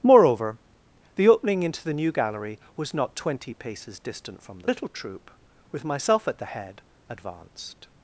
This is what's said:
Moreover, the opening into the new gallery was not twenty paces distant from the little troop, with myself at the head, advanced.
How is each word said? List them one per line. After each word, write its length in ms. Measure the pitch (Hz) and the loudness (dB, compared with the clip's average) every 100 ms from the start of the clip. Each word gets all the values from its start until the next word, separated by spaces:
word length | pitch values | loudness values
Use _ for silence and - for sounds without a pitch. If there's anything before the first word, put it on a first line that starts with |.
Moreover, 560 | 247 254 160 113 110 113 _ _ _ _ _ | 10 10 8 4 -4 -8 _ _ _ _ _
the 120 | - 202 | 4 6
opening 360 | 226 214 190 | 6 2 0
into 200 | 170 - | -2 -4
the 100 | 160 | -6
new 180 | 151 160 | -2 -2
gallery 480 | 151 110 107 107 107 - | 0 -2 -4 -10 -12 -14
was 180 | - 151 | -10 -6
not 220 | 156 123 | -4 -4
twenty 380 | - 165 131 - | -4 -6 -6 -10
paces 460 | 117 120 104 - 98 | -12 -12 -12 -16 -12
distant 420 | 120 104 - 92 | -12 -12 -16 -18
from 180 | - 95 | -18 -8
the 100 | |
little 240 | 90 247 - | -6 -6 -8
troop, 420 | - 107 95 - - _ _ _ | -12 -14 -14 -18 -20 _ _ _
with 140 | 147 | -10
myself 440 | 156 147 - 220 - | -6 -4 0 0 0
at 100 | - | -8
the 60 | |
head, 380 | 101 113 98 98 _ _ _ | -10 -10 -12 -18 _ _ _
advanced. 800 | 110 98 87 85 - - - - _ | -12 -12 -14 -20 -18 -18 -18 -20 _